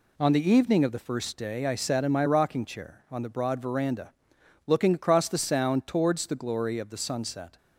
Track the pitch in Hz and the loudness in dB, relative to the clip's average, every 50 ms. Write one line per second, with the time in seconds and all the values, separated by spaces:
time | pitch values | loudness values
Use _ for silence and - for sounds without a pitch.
0 | _ _ _ _ 147 143 147 147 151 180 226 254 254 247 226 175 143 127 113 117 | _ _ _ _ 2 4 4 4 4 6 6 6 6 6 4 4 4 2 0 -6
1 | - - 123 120 - - - - 113 104 107 120 139 139 127 113 - - 139 131 | -6 -4 -4 -4 -4 -6 -8 -8 -8 -6 -4 -4 -2 -2 -2 -2 -2 0 0 0
2 | 139 143 139 139 143 143 151 151 156 - - 131 110 - - 107 82 78 - _ | 2 2 2 2 2 4 4 2 2 2 -2 -6 -6 -6 -10 -12 -12 -14 -16 _
3 | _ _ 127 120 120 117 110 123 123 127 131 127 120 127 123 135 139 135 127 107 | _ _ -8 -8 -8 -6 -4 -4 -2 -2 -4 -4 -4 -4 -2 -2 -2 -2 -2 -4
4 | 87 - _ _ _ _ _ _ _ _ _ _ _ - 156 156 - 190 180 156 | -8 -14 _ _ _ _ _ _ _ _ _ _ _ 0 2 4 4 2 2 2
5 | - 170 165 165 - - - 165 - - 151 135 131 131 135 135 - - - 170 | 4 4 4 4 4 0 -4 -4 -2 -2 0 0 0 0 0 -2 -2 -2 -2 0
6 | 165 170 175 165 - - 143 127 123 120 113 113 117 113 117 117 107 104 110 104 | 2 2 0 0 -4 -6 -6 -6 -4 -4 -4 -2 -2 -2 -4 -4 -6 -8 -8 -10
7 | - - 131 117 113 - - 98 87 82 _ _ _ _ _ | -6 -6 -4 -6 -6 -8 -8 -12 -14 -16 _ _ _ _ _